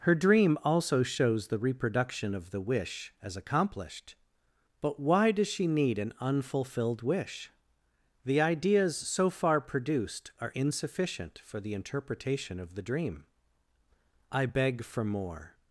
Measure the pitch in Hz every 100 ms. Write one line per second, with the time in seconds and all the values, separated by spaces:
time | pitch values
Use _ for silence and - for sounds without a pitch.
0 | - 170 185 220 190 151 151 165 - 135
1 | 127 - 123 113 - 110 127 127 120 113
2 | 123 - 104 98 87 98 95 127 82 -
3 | - _ 104 90 - 147 196 98 82 -
4 | - - _ _ _ _ _ _ 151 147
5 | 143 185 220 208 202 - 175 151 139 104
6 | 104 - 127 139 131 139 131 - 117 117
7 | 117 185 120 - - _ _ _ _ _
8 | _ _ 127 139 160 165 185 202 185 147
9 | - - 185 - 170 156 - 139 127 147
10 | 95 - - _ 117 127 143 - 147 -
11 | 180 - 87 - - 107 104 101 - 139
12 | - 120 131 139 - 90 85 92 92 139
13 | 151 78 - _ _ _ _ _ _ _
14 | _ _ _ 131 131 135 131 120 110 -
15 | 107 104 92 80 78 _ _